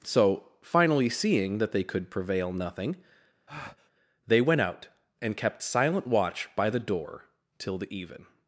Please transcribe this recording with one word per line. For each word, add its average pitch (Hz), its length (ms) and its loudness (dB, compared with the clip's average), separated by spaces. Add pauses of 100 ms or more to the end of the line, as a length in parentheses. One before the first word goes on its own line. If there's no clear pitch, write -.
'So 98 480 2 (100)
finally 156 480 4
seeing 107 480 0
that 107 140 0
they 98 120 0
could 92 280 -6
prevail 92 420 -2
nothing, 92 480 -6 (1300)
they 113 140 6
went 143 200 4
out 90 280 -4 (320)
and 110 160 -4
kept - 260 -4
silent 151 460 0
watch 101 480 0
by 104 140 2
the 117 100 -2
door 95 480 -6 (300)
till 95 200 -6
the 92 160 -8
even. 87 320 -12 (220)